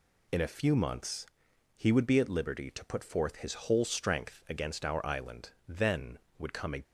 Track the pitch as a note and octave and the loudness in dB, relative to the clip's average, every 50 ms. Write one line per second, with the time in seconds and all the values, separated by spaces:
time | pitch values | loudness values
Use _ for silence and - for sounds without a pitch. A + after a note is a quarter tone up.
0 | _ _ _ _ _ _ - F2 D#2+ - - - - D3 D3+ B2 F2 C2 B1 - | _ _ _ _ _ _ 0 0 0 -2 -2 0 2 4 4 4 4 2 -2 -6
1 | - - - - - - _ _ _ _ _ _ _ _ _ _ - A2 A2+ C3 | -6 -8 -10 -10 -12 -16 _ _ _ _ _ _ _ _ _ _ 4 6 6 6
2 | B2+ A#2 C3 C3+ B2+ - F#2 E2 D2 D2 C#2 - C#2 C2 - - - _ - - | 6 6 4 4 4 4 0 0 0 0 -4 -6 -8 -8 -10 -12 -8 _ -6 -6
3 | - - - F2 D#2 D2 - - - - - - - - A2+ A#2 A#2+ - - - | -6 -2 0 0 0 0 -2 -6 -8 -8 -8 -8 2 4 4 4 4 2 -2 -2
4 | - G2+ F2 C#2 - - - - _ - D#2+ D#2 D2+ D2+ D#2 - - D2+ D2+ D#2+ | 0 0 0 0 -2 -8 -16 -20 _ -8 -6 -4 -4 -4 -4 -4 -2 -2 -2 0
5 | - D2 D2 C2+ B1+ B1 B1 A#1 - - _ _ _ - F2 F2 A2 A2 F#2+ D2 | -2 -2 -4 -4 -6 -8 -12 -14 -16 -20 _ _ _ -14 -2 0 2 2 2 0
6 | B1+ A#1+ B1 - _ _ _ - D#2 D#2 - - - E2 C#2+ C#2 C#2 _ | -4 -8 -14 -16 _ _ _ -8 -8 -8 -6 -6 -6 -6 -6 -6 -8 _